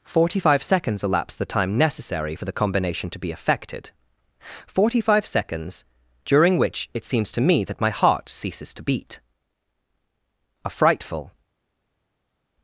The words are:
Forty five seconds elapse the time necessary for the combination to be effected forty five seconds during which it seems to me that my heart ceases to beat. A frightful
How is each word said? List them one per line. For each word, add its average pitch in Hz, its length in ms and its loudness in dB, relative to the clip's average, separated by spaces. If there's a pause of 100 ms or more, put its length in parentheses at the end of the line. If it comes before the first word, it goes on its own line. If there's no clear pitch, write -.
Forty 170 360 0
five 151 260 2
seconds 123 400 0
elapse 95 320 0
the 101 100 -4
time 101 320 0
necessary 92 580 0
for 78 120 -8
the 92 60 -4
combination 92 580 -2
to 92 100 -12
be 85 120 -4
effected - 580 -4 (760)
forty 226 360 0
five 208 240 2
seconds - 580 -4 (400)
during 165 360 4
which - 340 0
it 113 100 -4
seems 110 280 0
to 120 100 0
me 143 220 4
that - 180 -6
my 110 80 2
heart - 400 2
ceases - 440 -6
to 78 100 -12
beat. - 380 -4 (1500)
A - 40 -4
frightful - 680 0 (1300)